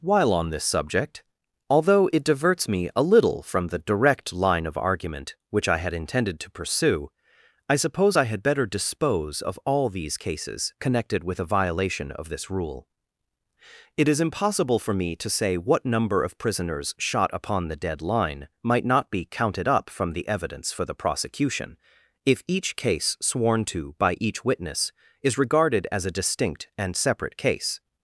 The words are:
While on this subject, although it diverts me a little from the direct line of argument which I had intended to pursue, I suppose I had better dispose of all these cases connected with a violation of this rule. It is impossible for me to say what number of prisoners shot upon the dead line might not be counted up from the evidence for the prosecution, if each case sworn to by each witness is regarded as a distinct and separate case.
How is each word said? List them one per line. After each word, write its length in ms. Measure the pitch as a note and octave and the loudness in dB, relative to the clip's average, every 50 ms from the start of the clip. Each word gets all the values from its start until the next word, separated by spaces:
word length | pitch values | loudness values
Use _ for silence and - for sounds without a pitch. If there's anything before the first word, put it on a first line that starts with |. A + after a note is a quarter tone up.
| D#3+ | 2
While 300 | F3+ G#3 G3+ E3 A#2 F#2+ | 4 4 4 6 6 4
on 160 | E2+ E2 E2 | 4 2 0
this 160 | D#2 D2 - | -2 -2 -2
subject, 580 | - - E2+ D2+ D#2 - F#2 C#3 - - - _ _ _ _ _ _ _ _ _ _ | 0 0 0 0 2 0 0 0 0 -8 -20 _ _ _ _ _ _ _ _ _ _
although 400 | C3+ D#3 D#3 F#3 G3+ G3+ F#3+ - | 4 4 6 6 6 6 6 4
it 120 | - D#3 C#3 | 4 2 4
diverts 440 | D#3 D3+ C3+ D#3 F3+ F#3 - - | 2 2 4 4 2 2 2 0
me 220 | - G#2 F2+ F2 - _ | -2 0 0 -2 0 _
a 80 | - C#3 | 0 4
little 400 | F3 G#3+ A#3 - F2 - - - | 6 6 6 6 6 0 0 -8
from 240 | - - F#2 F2+ | -4 -2 -2 -2
the 160 | E2 F2 E2 - | -2 -4 -6 0
direct 500 | - G#2+ G2+ B2 C#3+ C3 - _ - F#2+ | 0 0 4 4 4 2 2 _ -10 -2
line 320 | F2+ F#2+ F#2+ F2+ E2+ D#2+ | 2 2 4 4 2 0
of 100 | D#2+ - | -2 -4
argument 600 | - - F#2 F#2+ F2+ - E2+ D#2 C#2 C#2 - - _ _ _ | -2 0 0 0 -2 -4 -8 -8 -8 -12 -14 -16 _ _ _
which 160 | - G#2 - | -2 0 2
I 100 | G2+ E2+ | 2 0
had 160 | E2 F2 F2+ E2 | 0 0 -4 -4
intended 460 | E2 D#2+ - - B2+ A#2+ G2+ E2 - | -4 -6 -2 0 0 0 0 -2 -6
to 100 | - G2 | -12 -14
pursue, 640 | _ - E2+ - - - E3 D3+ G2 D2+ C#2+ - _ _ _ _ _ _ _ _ _ _ _ - | _ -10 -6 -4 -2 2 2 2 2 2 -2 -10 _ _ _ _ _ _ _ _ _ _ _ 0
I 60 | C#3 | 0
suppose 420 | C#3+ - E3 - - G3 G3+ F#3+ | 0 0 -2 0 2 2 4 4
I 80 | E3 C3+ | 4 2
had 180 | A2 A2 G2 | 2 -2 -2
better 220 | - C#3 D3 C#3 B2 | 0 0 2 2 0
dispose 760 | G2 - G2 - - - _ D#3 C#3+ A2 E2+ D2+ D2+ D2+ - | -2 -2 -4 -4 -4 -4 _ 0 0 2 0 -2 -4 -6 -6
of 180 | - - G2 - _ | -6 -6 -8 -6 _
all 240 | C#3 C#3 C#3+ C3+ A2+ | -2 0 0 0 0
these 260 | F#2 F#2+ D#2 D2+ - | -2 -4 -6 -6 -6
cases 560 | - - - D#2+ D2 - - G#1 - - - _ _ | -6 -6 -6 -6 -6 -8 -10 -8 -8 -8 -8 _ _
connected 420 | - C3 B2 A#2 A2 _ A2 F2+ | -2 0 0 0 0 _ -4 -2
with 160 | E2 F2+ F2+ - | -2 -2 -4 -4
a 60 | F2+ | -2
violation 680 | E2 G#2 G2 F#2+ F2 E2 F2 F#2+ F#2 - - D2 C#2+ | 0 2 2 2 2 2 0 0 -2 -2 -4 -8 -8
of 180 | - - D#2 D#2+ | -8 -10 -8 -8
this 200 | D2+ - - - | -8 -10 -6 -6
rule. 380 | F#2+ F#2+ E2+ D#2 C2+ B1+ - _ _ _ _ _ _ _ _ _ _ _ _ _ _ _ _ - - - - _ _ - | -4 -4 -4 -4 -6 -10 -14 _ _ _ _ _ _ _ _ _ _ _ _ _ _ _ _ -20 -20 -20 -20 _ _ 2
It 100 | D3 D3 | 4 4
is 140 | D3+ C#3 | 4 2
impossible 560 | E3 D#3+ - - G3+ G#3 G3+ - E3+ B2 A#2+ G#2+ | 0 -2 0 0 0 0 2 0 2 2 2 0
for 160 | - - G2+ | 2 0 -2
me 220 | F#2+ F2+ E2+ E2 | 0 0 -2 -4
to 120 | _ - A2 | _ -4 -4
say 300 | - - A2+ G2 F#2 F2 | -2 0 0 0 0 -2
what 260 | F2 A#2 E3 - _ | 0 0 0 0 _
number 400 | B2+ A#2 A2+ A2+ G#2 G2+ F#2 C2+ | -2 0 0 0 0 0 0 0
of 140 | F2+ - _ | -2 -4 _
prisoners 560 | - A#2 F#2+ - F2+ E2+ D#2+ D2 C#2+ - - | -4 -4 -2 -2 -4 -4 -4 -6 -6 -8 -8
shot 340 | _ - - - A#2 F#2+ - - | _ -6 -2 0 0 0 0 -2
upon 340 | F2+ - - G#2 F#2 E2+ D#2+ | -8 -6 -4 -2 -2 -2 -4
the 80 | D#2 | -6
dead 240 | D2 - E2+ D#2 C#2+ | -6 -4 -6 -4 -4
line 480 | D#2 F2 A2 A#2 F#2+ D#2 C#2+ C#2 D2 _ _ _ | -4 -2 0 0 0 -2 -4 -10 -14 _ _ _
might 240 | - A#2 A#2+ B2 - | -2 0 0 2 2
not 240 | A#2+ B2+ C#3 - _ | 2 2 2 0 _
be 180 | - F#2 E2+ _ | -4 -4 -4 _
counted 400 | - - A#2 G#2+ F2+ F#2+ F2 B2+ | -4 -2 -2 -2 -2 -2 0 0
up 220 | C#3 G2+ - - | 0 0 0 -4
from 240 | - - G2+ F2 D#2 | -6 -4 -4 -4 -4
the 120 | F2 - | -6 -4
evidence 460 | - G#2+ G2 E2+ D2+ D2 C#2 - - | -4 -4 -4 -4 -8 -8 -8 -8 -8
for 140 | - - F2+ | -6 -6 -6
the 80 | - F2 | -6 -6
prosecution, 840 | - - F2+ D#2 - - - - - C#3+ C#3 - - - - - _ _ _ _ _ _ _ _ _ _ | -2 -2 -2 -2 -2 -6 -8 -4 -4 -4 -2 -2 -6 -8 -10 -14 _ _ _ _ _ _ _ _ _ _
if 180 | C3+ B2+ - - - | 2 2 2 0 -4
each 280 | F3+ F#3+ - - - | -4 -2 -4 -6 -8
case 420 | - - A#2+ F2+ D2+ - - - _ | -2 0 0 0 0 -2 -4 -4 _
sworn 460 | - - - C3 A2+ A#2 A2+ A2+ G#2+ | -4 -4 -2 2 2 2 2 2 0
to 300 | - - F2 C#2+ C#2+ - _ | -2 -4 -6 -6 -6 -2 _
by 180 | G2+ F2+ F2+ - | 0 0 2 0
each 280 | A2+ G#2+ G2 - - | -2 -2 -2 -2 -2
witness 460 | A#2+ C3 - F2+ D#2 C2+ - - - _ _ _ _ _ _ | -2 -2 0 -4 -6 -4 -4 -4 -6 _ _ _ _ _ _
is 140 | - C#3 A2+ | 0 0 2
regarded 500 | C3 C#3 A#2 D3+ D#3 D#3+ D#3 A#2+ G2+ F2+ - | 2 2 4 4 4 4 4 2 0 0 -2
as 140 | - G2+ F2 | -4 -2 -4
a 60 | F#2 | -2
distinct 560 | E2+ F#2+ F#2 - - - C3 F2+ D2+ - - _ _ - | -4 -2 -2 -2 -2 0 -2 -2 -2 -6 -12 _ _ -6
and 180 | G2+ F#2 E2+ | -4 -4 -2
separate 400 | - - C#3 A#2 - - - - | 0 0 0 0 0 -4 -8 -8
case. 440 | - - C3 D2 - - - - - _ _ _ _ | -2 0 0 0 0 -4 -8 -8 -8 _ _ _ _